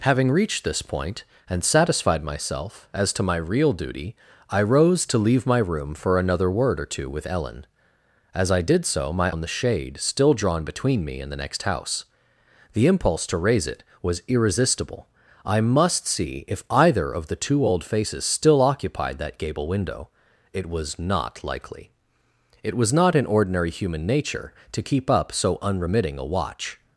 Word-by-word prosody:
Having 130 -1 +4
reached 195 +9 +1
this - - -1
point - - -7 0.2
and 90 -1 -4
satisfied 155 - +4
myself 75 -1 -7
as 100 0 0
to - - -2
my 90 -2 +1
real 115 - +2
duty, - - -8 0.3
I 100 +2 +2
rose 160 - +5
to 120 - +1
leave 115 +4 +3
my 125 -1 +4
room 75 -9 -3
for 90 +3 +1
another 90 0 +1
word 120 +9 +1
or - - -6
two 70 - -6
with 75 +3 -8
Ellen. 85 -8 -6 0.7
As 95 +1 0
I 90 -2 +3
did 170 - +3
so 170 - -1
my 90 -1 0
on 80 -2 -6
the 80 - -7
shade 70 - -2
still 145 +2 +4
drawn 95 -8 -1
between 110 - -1
me 65 -1 -8
and 70 +1 -10
the 70 - -8
next 70 0 -6
house. - - -3 0.7
The 120 +9 +4
impulse 180 - +2
to 95 - -1
raise 105 - +2
it - - -9 0.2
was 85 -1 -3
irresistible. 120 0 +1 0.4
I 105 +3 +2
must 150 +10 +3
see 65 +1 -2
if - - -6
either - - +5
of 80 -3 -7
the - - -4
two 140 0 +1
old 90 -8 +1
faces 110 -1 -3
still 155 -3 +5
occupied 130 -7 0
that - - -8
gable 75 -1 -6
window. 95 -1 -5 0.4
It 95 -3 -6
was 80 0 -6
not 95 +3 -3
likely. - - -10 0.7
It - - -4
was 115 -3 +2
not 175 +3 +5
in 140 -5 +3
ordinary 90 -5 +2
human 85 -4 -6
nature 140 - -2 0.2
to - - -4
keep 135 -2 -1
up - - +2
so - - 0
unremitting 90 -5 -1
a - - -7
watch. - - -5
95 Hz, 180 wpm, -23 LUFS, 85-130 Hz, 0.7 s, rose